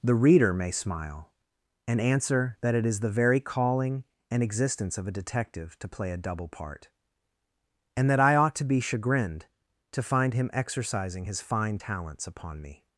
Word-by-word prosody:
The 120 0 +4
reader 130 - +7
may 90 0 -3
smile, 80 -4 -6 0.6
and 115 -1 0
answer 125 -1 +1
that 120 0 +1
it 115 -1 +1
is 110 -3 0
the 115 0 -2
very 120 +4 +4
calling 130 0 -1 0.3
and 120 +1 +1
existence 110 -4 -1
of 95 -1 -7
a - - -4
detective 95 -4 -6
to - - -10
play 90 - -7
a 90 - -6
double 90 -1 -7
part; 75 -2 -14 1.1
and 130 +2 +3
that 135 0 +5
I 140 +2 +8
ought 150 -1 +5
to 150 - -2
be 135 -1 +2
chagrined 115 - -1 0.4
to 135 - -3
find 130 +2 +1
him 125 0 -1
exercising 95 -8 -4
his 100 -1 -5
fine 110 -3 -2
talents 90 -8 -7
upon 75 -2 -13
me. 70 -1 -18
115 Hz, 175 wpm, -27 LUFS, 90-130 Hz, 1.1 s, I